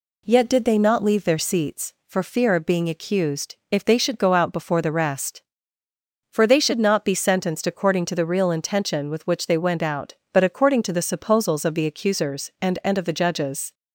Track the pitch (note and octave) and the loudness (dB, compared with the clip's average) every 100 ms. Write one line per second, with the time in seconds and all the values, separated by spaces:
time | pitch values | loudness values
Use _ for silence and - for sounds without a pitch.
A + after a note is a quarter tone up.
0 | _ _ - A#3+ A#3+ B3+ A#3 G#3+ G#3 A#3 | _ _ 2 2 4 2 2 2 2 2
1 | G#3 G#3 F3+ D#3+ - F#3 D3+ - - _ | 2 0 0 -2 -2 -2 -2 -6 -14 _
2 | _ F#3+ F3+ - B3 F3 D#3+ F3 E3+ D#3+ | _ -6 -4 0 2 2 0 -2 -2 -6
3 | - G3 D#3 C#3+ - - _ G3+ - A#3+ | -4 -2 0 -4 -10 -16 _ -2 2 2
4 | - A3+ F#3+ F3+ E3 E3+ - E3+ D#3+ D#3+ | 0 0 2 2 2 -4 -2 -2 0 -2
5 | D#3 C3+ - - _ _ _ _ _ _ | -2 -4 -10 -12 _ _ _ _ _ _
6 | _ _ _ - A3 C#4+ - A#3 G#3 G#3 | _ _ _ 0 4 4 4 2 2 2
7 | - F#3 - F#3+ F3 D#3+ - - G3 F#3+ | 0 0 0 0 -2 -4 -6 -2 0 0
8 | E3+ F3 E3 F3+ F#3 E3 - G3+ G3+ D#3 | -2 -4 -2 0 0 -2 -2 -4 -2 -6
9 | D3 D#3 - F3 - D#3+ F3 E3+ D#3+ D3 | -6 -6 -4 -4 0 0 0 -2 -4 -4
10 | - - _ F#3+ F3+ - C#4 C4 A3 F3 | -10 -18 _ 2 2 2 2 2 0 -4
11 | - E3+ - A3 G#3+ D3+ E3+ D#3+ D#3 - | -4 -8 0 0 2 -2 -2 -2 -4 -2
12 | G3+ G3 D3 C#3 - _ F#3+ F3+ F#3+ G3 | -4 -2 -4 -6 -12 _ -4 -2 -2 -2
13 | E3+ D#3 F3 E3+ C#3 C#3 - _ _ | -2 -2 -2 0 -6 -6 -10 _ _